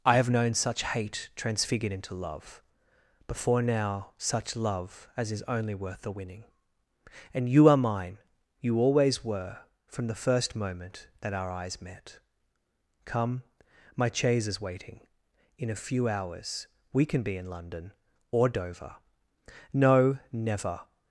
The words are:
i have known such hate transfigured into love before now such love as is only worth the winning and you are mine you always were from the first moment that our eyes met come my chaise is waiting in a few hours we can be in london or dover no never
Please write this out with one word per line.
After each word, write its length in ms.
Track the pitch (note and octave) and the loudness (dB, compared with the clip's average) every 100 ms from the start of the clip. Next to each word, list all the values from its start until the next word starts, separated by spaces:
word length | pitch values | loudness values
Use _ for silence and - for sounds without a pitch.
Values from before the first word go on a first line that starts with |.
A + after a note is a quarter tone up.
i 120 | C3 | 6
have 160 | B2 B2 | 4 4
known 240 | A#2+ A#2 | 2 2
such 260 | A2+ - - | 0 -2 -4
hate 480 | - A#2+ G#2+ - - | -4 -4 -4 -8 -12
transfigured 560 | - A#2 A2 - A#2 G#2+ | -8 -4 -2 -2 0 -2
into 240 | F#2+ - | -6 -8
love 480 | F#2 E2+ D2+ - - _ _ _ _ _ _ - | -8 -8 -8 -14 -20 _ _ _ _ _ _ -10
before 340 | - - B2 | -4 2 2
now 520 | A#2+ A2+ G#2 G2 - _ | 4 2 0 -4 -8 _
such 380 | - A#2 - | -2 -2 -4
love 520 | A#2+ A2 F#2+ F2+ - - | -2 -2 -2 -6 -14 -12
as 160 | - A2 | -6 -4
is 120 | G#2+ - | -4 -4
only 280 | A#2 G#2+ | -4 -2
worth 260 | G2 F#2+ F2+ | -4 -6 -8
the 100 | G#2 | -8
winning 340 | G2 F#2 F#2 - _ _ _ _ _ - - - | -8 -10 -14 -20 _ _ _ _ _ -20 -20 -8
and 120 | C3 B2 | -4 6
you 200 | C#3 D3+ | 10 10
are 100 | C#3+ | 10
mine 400 | A#2+ G2+ F2+ G2+ _ _ _ _ | 4 -2 -6 -12 _ _ _ _
you 140 | A#2+ A2+ | 0 4
always 460 | B2+ C#3+ C#3 B2 | 4 6 4 2
were 360 | A#2 G2 F#2 - - _ _ | -4 -6 -8 -14 -20 _ _
from 200 | - A#2 | -6 -4
the 140 | G#2+ | -2
first 340 | - B2 - | 0 0 0
moment 520 | A#2 G2+ F2+ F2+ - - _ | -4 -6 -6 -12 -16 -20 _
that 120 | G#2+ | -6
our 160 | G2 F#2 | -4 -4
eyes 320 | F2+ F2+ - | -6 -8 -12
met 380 | F#2 F#2 - - _ _ _ _ _ _ _ _ | -14 -18 -20 -20 _ _ _ _ _ _ _ _
come 360 | - A#2 A#2 B2+ - _ _ _ - | -6 -2 -2 -4 -10 _ _ _ -12
my 140 | - A#2+ | -2 -2
chaise 360 | - B2 A#2+ G#2 | 2 2 2 0
is 140 | F#2+ | -6
waiting 400 | G2 F#2 - - _ _ _ _ _ _ | -8 -10 -14 -18 _ _ _ _ _ _
in 100 | A#2 | -6
a 140 | G#2 | -6
few 240 | - B2+ A#2+ | -4 -2 0
hours 580 | G2+ F#2 E2+ - - - _ _ | -2 -6 -10 -10 -10 -12 _ _
we 140 | C3 | 0
can 160 | D3+ C#3+ | 2 0
be 160 | G#2+ F#2 | -2 -6
in 80 | |
london 480 | F2+ F2 E2+ E2+ F#2 _ _ _ _ | -8 -12 -10 -12 -12 _ _ _ _
or 180 | A#2 B2 | 2 2
dover 460 | A#2 F2+ F2 - - _ _ _ _ - - - | 0 -6 -10 -14 -16 _ _ _ _ -20 -20 -4
no 440 | C3+ C3+ C3 C3 C3+ - | 4 6 8 6 2 -6
never 500 | A#2 A2 G#2 F#2+ F2 - _ _ | -4 -2 -2 -4 -8 -14 _ _